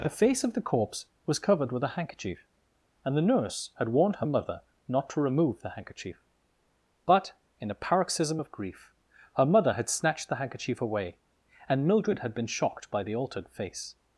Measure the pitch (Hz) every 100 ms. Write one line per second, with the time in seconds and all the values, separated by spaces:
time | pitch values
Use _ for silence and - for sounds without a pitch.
0 | - - 226 262 247 226 - 127 107 -
1 | - _ - 151 - 185 131 123 135 -
2 | 170 - 98 85 _ _ _ _ _ _
3 | - 147 180 254 104 - - - 113 123
4 | 196 196 156 135 92 85 _ _ - 127
5 | - - 143 135 165 - 95 - - -
6 | 95 - _ _ _ _ _ _ _ _
7 | - 190 - - _ _ 107 101 - 180
8 | 185 - 156 160 147 - 95 - - _
9 | _ _ - - 139 214 143 110 113 -
10 | 160 - - 127 131 - - 120 117 107
11 | 90 - _ _ _ _ - 135 147 214
12 | 214 196 120 117 113 - - - - 104
13 | 101 110 139 101 - - 95 - - -
14 | _